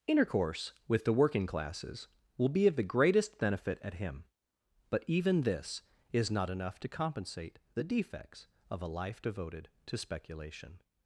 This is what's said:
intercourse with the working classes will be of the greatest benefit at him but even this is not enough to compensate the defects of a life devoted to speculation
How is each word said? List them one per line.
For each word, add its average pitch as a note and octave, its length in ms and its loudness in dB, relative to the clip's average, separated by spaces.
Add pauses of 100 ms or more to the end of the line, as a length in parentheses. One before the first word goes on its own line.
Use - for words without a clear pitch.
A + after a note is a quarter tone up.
intercourse G#2+ 640 2 (140)
with A2+ 180 2
the A#2 80 6
working A#2+ 320 4
classes D#2+ 600 -6 (300)
will B2+ 120 4
be F#3+ 180 4
of F3 80 4
the B2+ 80 0
greatest D#3+ 540 4
benefit G2+ 440 0
at F#2+ 140 -8
him E2+ 300 -6 (640)
but - 180 0
even F3 340 4
this F#2+ 420 -2 (280)
is A2+ 200 2
not F#2+ 180 0
enough F#2 300 -4
to - 80 -8
compensate A#2+ 720 -6 (160)
the D#3+ 80 -2
defects - 640 -4 (220)
of G2 120 -4
a F2+ 60 -4
life F2+ 340 -4
devoted E2+ 480 -6 (160)
to - 120 -6
speculation D#2+ 840 -10 (240)